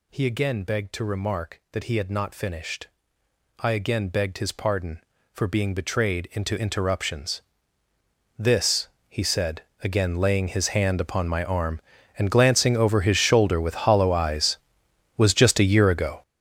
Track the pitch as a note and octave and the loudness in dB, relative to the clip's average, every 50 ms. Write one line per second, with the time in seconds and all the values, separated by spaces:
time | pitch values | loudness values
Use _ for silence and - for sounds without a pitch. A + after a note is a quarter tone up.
0 | _ _ - - C3+ B2 A2+ - C#3+ C#3+ B2 G#2+ F#2 - G#2+ G#2+ G#2 G2+ - - | _ _ -4 -2 -2 -2 0 -2 -2 -2 -2 -4 -4 -4 -4 -4 -4 -8 -8 -6
1 | A#2 G#2 G2+ F#2+ G2 G#2+ G2+ F2 - - - _ _ _ - A2 - - A#2 G#2+ | -4 -4 -4 -2 -2 -2 -2 -4 -6 -8 -14 _ _ _ -8 -8 -4 -2 -2 -2
2 | G2 F#2 G2+ G#2 G2+ F#2+ - - - G2 E2+ D#2+ D#2+ - - - - _ _ _ | -2 -2 -4 -4 -4 -4 -6 -8 -8 -6 -6 -8 -10 -10 -12 -12 -12 _ _ _
3 | _ _ _ _ _ _ _ _ _ _ _ - - A#2 A2+ G#2+ G2 - A#2 A2+ | _ _ _ _ _ _ _ _ _ _ _ -4 -2 -2 -2 0 0 -2 -2 0
4 | G2+ F#2 - G#2 G2+ G2+ F#2 - A2 F#2+ - - - A2 G2+ F#2+ F2 E2+ D#2+ E2 | -2 0 0 0 0 0 -4 -6 -6 -6 -6 -2 -2 -2 -2 0 -4 -8 -10 -10
5 | _ _ _ _ _ _ _ - A#2 F#2 - G#2+ G2+ G2 F#2 F#2+ F2 - - B2 | _ _ _ _ _ _ _ -4 -4 0 0 0 0 0 -2 -4 -6 -4 -2 0
6 | A2+ G2+ F#2 F2 F2 - - G#2+ G2 - A2 G2 A2 G2+ - G#2 F#2 F#2 F#2+ - | 0 0 0 -4 -6 -6 -6 -6 -4 -4 -2 -2 -4 -4 -2 -2 0 -2 -2 -2
7 | - - - C#2+ C#2+ - - - _ _ _ _ _ _ _ _ _ _ _ _ | -4 -8 -8 -8 -8 -10 -10 -10 _ _ _ _ _ _ _ _ _ _ _ _
8 | _ _ _ _ _ _ _ - G#2+ A#2+ A#2+ G2 - - - - - _ _ _ | _ _ _ _ _ _ _ -2 2 2 2 2 2 0 -2 -2 -4 _ _ _
9 | _ _ - - G2 - - G#2 F2+ D#2+ D#2+ - _ _ _ _ - G#2 F2+ G2+ | _ _ -6 -4 -4 -2 -2 -2 -2 -4 -6 -10 _ _ _ _ -8 -2 -2 0
10 | F#2+ F2 E2+ F2 F#2+ G2 G2 G2 F#2+ F2+ - G2 F2+ - - G#2+ G2 F#2+ F#2+ F2 | 0 0 0 0 2 2 2 2 0 -2 -2 -4 -4 0 0 0 0 2 0 -2
11 | E2+ - - G2 F2 E2+ E2 E2+ F2 - F#2 F2+ E2 D#2+ E2 D#2+ _ _ - - | -4 -2 -2 -4 -2 -2 -2 -2 -2 -2 -2 -2 -2 -2 -6 -8 _ _ -20 -20
12 | _ _ _ - G#2 G2 - A#2+ B2+ C3 B2 - - C3 A#2+ A2+ A2+ G#2 A2 G#2+ | _ _ _ -4 -2 2 4 6 6 6 4 2 2 0 2 2 2 2 2 2
13 | F2 G#2+ G2 - - - B2 A#2 G#2+ F#2 F2+ E2 E2 E2 - - - A#2 G#2+ G2+ | 2 2 2 2 2 4 4 4 4 4 2 0 0 -2 -4 0 2 4 4 6
14 | F#2+ F#2 F2 E2+ E2 D#2 D2+ D2+ - - - _ _ _ _ _ _ _ _ _ | 4 4 2 0 0 -2 -2 -2 -2 -4 -4 _ _ _ _ _ _ _ _ _
15 | _ _ _ - A2+ G2+ - - C3 A2+ - - G2+ F#2+ G2+ G#2+ G#2 F#2+ F2+ E2 | _ _ _ 2 4 4 6 6 6 6 6 4 4 4 6 6 6 6 4 2
16 | E2 C#2+ - - _ _ _ _ | -2 -4 -6 -10 _ _ _ _